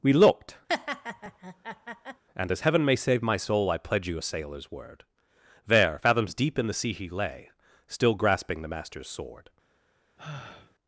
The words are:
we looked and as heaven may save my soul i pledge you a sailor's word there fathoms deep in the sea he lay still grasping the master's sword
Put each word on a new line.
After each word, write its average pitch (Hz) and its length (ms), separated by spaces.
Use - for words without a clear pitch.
we 135 100
looked - 440
and 92 160
as - 80
heaven 156 240
may 135 120
save 123 260
my 110 160
soul 104 320
i 82 80
pledge 95 280
you 82 120
a 78 40
sailor's 73 480
word - 340
there 98 320
fathoms 113 380
deep 143 240
in 120 80
the 104 80
sea 120 180
he 95 160
lay 85 440
still 117 300
grasping 92 460
the 78 60
master's - 400
sword - 440